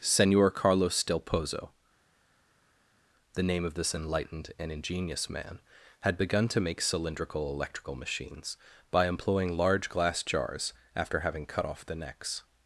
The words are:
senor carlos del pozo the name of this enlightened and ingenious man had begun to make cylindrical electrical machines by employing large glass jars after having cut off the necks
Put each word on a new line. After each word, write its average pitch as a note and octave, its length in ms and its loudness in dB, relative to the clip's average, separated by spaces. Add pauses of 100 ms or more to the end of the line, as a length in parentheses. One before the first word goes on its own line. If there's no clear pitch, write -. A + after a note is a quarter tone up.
senor G2 460 6
carlos F#2+ 540 4
del E2+ 160 0
pozo - 500 -4 (1700)
the F#2 80 -2
name F2+ 220 0
of D#2 100 -4
this E2+ 180 -2
enlightened D#2 640 -4
and E2 140 -6
ingenious E2+ 580 -4
man - 300 -10 (440)
had F#2+ 140 2
begun G2+ 320 2
to A#2 140 0
make E2+ 180 -2
cylindrical D#2+ 720 -2
electrical C#2+ 460 -6
machines - 600 -10 (360)
by F2+ 160 6
employing F2+ 500 2
large F#2+ 320 4
glass F2 320 2
jars - 520 -4 (220)
after E2 260 -2
having D#2 260 -2
cut - 180 -2
off D2+ 220 -8
the E2 80 -6
necks - 480 -10 (240)